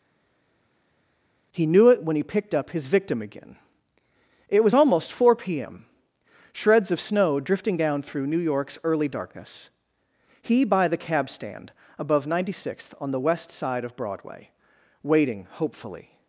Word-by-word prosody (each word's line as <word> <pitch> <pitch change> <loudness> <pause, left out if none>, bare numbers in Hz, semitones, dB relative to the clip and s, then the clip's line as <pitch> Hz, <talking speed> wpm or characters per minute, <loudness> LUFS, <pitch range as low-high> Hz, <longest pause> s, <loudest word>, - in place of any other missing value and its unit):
He 165 -3 -1
knew 200 +9 +8
it 245 - +5
when 160 -1 -2
he 150 - -1
picked 210 -3 -4
up 145 -1 -1
his 160 -5 -6
victim 195 - 0
again. 105 0 -16 0.9
It 215 +2 +4
was 215 +4 +4
almost 265 - +4
four 240 -1 +5
P 180 - -6
M, - - -14 0.7
shreds 215 -3 +3
of 175 - 0
snow 195 -9 +1
drifting 190 +6 -2
down 150 -3 -1
through 140 -1 -7
New 160 +3 -1
York's 140 -5 -3
early 160 -2 0
darkness. - - -11 0.7
He 250 +3 +2
by 190 -4 +3
the 170 - -1
cab 155 -6 -2
stand - - -12 0.3
above 150 -1 0
ninety 175 +4 -3
sixth - - -10
on 140 -2 -6
the 130 -1 -3
west 165 +3 -1
side 125 -5 -5
of 120 0 -12
Broadway, 95 -3 -10 0.5
waiting 140 - +1
hopefully. - - -9
160 Hz, 155 wpm, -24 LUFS, 140-195 Hz, 0.9 s, knew